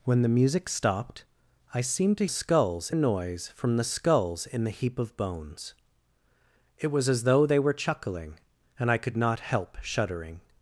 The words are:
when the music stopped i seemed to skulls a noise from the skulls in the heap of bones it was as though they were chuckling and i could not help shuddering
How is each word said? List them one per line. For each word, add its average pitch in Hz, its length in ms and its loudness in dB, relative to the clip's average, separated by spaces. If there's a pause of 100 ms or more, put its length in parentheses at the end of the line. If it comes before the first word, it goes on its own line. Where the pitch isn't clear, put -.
when 123 180 4
the 120 80 4
music 135 380 4
stopped - 580 -4 (480)
i 123 80 0
seemed 190 360 0
to 208 100 0
skulls 98 640 0
a - 40 -4
noise 92 640 -2
from 120 200 0
the 117 80 0
skulls 104 640 0
in 117 180 -4
the 110 60 -2
heap 127 300 -4
of 117 160 -6
bones 82 580 -8 (1040)
it 156 100 -4
was 139 220 2
as 120 140 2
though 131 220 6
they 143 140 4
were 143 140 2
chuckling 87 680 -6 (400)
and 120 120 2
i 117 60 4
could 117 200 -4
not 117 220 0
help - 420 -4
shuddering 85 600 -6 (200)